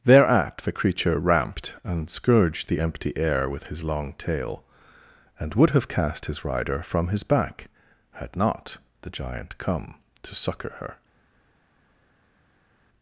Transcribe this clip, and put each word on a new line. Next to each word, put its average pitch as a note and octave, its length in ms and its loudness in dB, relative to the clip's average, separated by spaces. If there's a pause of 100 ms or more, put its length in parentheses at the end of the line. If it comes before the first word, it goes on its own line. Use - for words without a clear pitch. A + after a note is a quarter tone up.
Thereat B2 540 6
the - 140 -4
creature E2+ 480 0
ramped E2 640 0
and E2 260 -4
scourged G#2 600 2
the D#2+ 120 0
empty D#2+ 380 -2
air C#2+ 320 0
with C#2+ 160 -6
his D#2+ 180 -8
long D2+ 300 -4
tail, C2 500 -4 (760)
and D#2 180 -6
would B2+ 160 6
have C#3 180 0
cast D2+ 380 -2
his - 180 -8
rider C#2 380 -2
from E2+ 260 -2
his G2+ 160 -2
back, - 420 -2 (460)
had - 240 -10
not - 400 -2 (240)
the - 80 -12
Giant B1 480 -10
come D#2 380 -4 (280)
to - 120 -14
succor - 420 -4
her. - 220 -12 (2000)